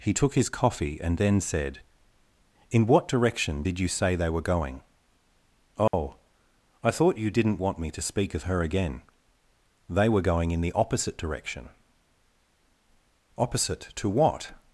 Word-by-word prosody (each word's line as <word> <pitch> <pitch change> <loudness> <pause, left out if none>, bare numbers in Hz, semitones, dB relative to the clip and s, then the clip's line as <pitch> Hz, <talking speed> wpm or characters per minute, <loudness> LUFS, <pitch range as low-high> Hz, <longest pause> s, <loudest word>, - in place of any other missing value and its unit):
He 105 - 0
took 140 -1 +3
his 130 -5 +3
coffee 75 +2 -1
and 85 +1 -2
then 100 -1 +3
said 70 -7 -3 0.9
'In 115 -1 +5
what 160 +9 +6
direction 115 - +1
did 90 +2 -3
you 95 - +1
say 90 +2 +1
they 85 -2 -1
were 80 +2 -1
going?' 70 -6 -4 0.9
'Oh, - - 0 0.7
I 115 - +4
thought 165 -1 +3
you 110 -1 -1
didn't 110 -2 +1
want 95 -3 -2
me 80 -2 -6
to - - -10
speak 100 -2 -2
of - - -4
her 90 -1 -1
again. 80 -5 -2 0.9
They 100 +5 +3
were 95 -5 +3
going 85 0 0
in 85 0 -1
the 85 +1 -2
opposite - - 0
direction.' - - -7 1.7
'Opposite - - -1
to - - -3
what? - - +1
90 Hz, 155 wpm, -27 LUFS, 85-105 Hz, 1.7 s, what